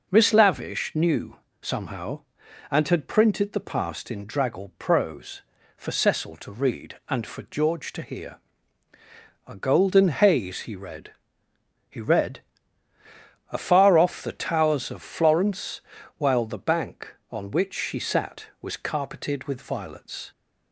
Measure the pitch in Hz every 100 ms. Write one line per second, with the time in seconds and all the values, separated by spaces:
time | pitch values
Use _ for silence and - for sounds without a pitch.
0 | _ 196 214 214 202 147 82 101 - 151
1 | 170 135 104 - _ _ - 120 95 95
2 | 90 147 _ _ - - - 143 170 170
3 | - - 226 185 202 190 - 131 87 82
4 | - 104 104 147 127 98 98 _ - 160
5 | 87 78 - - _ _ _ _ - -
6 | 208 - - 80 - 104 135 80 73 -
7 | - 131 107 - 104 - 151 165 - -
8 | - 110 78 - _ _ _ _ _ _
9 | - - - _ - 101 131 151 196 190
10 | 190 123 208 147 92 - - 95 95 78
11 | - _ _ _ _ _ _ _ _ 120
12 | 110 165 95 135 _ _ _ _ _ _
13 | - - - _ _ - - 180 202 170
14 | 175 - 113 - - 165 156 147 - 98
15 | - - 160 160 202 190 - - _ -
16 | - _ 143 127 110 110 - 170 104 -
17 | - - _ 110 98 143 196 - - 117
18 | - 160 104 - - _ 98 - - 151
19 | 135 135 - 139 - 127 - 120 87 -
20 | - - - _ _ _ _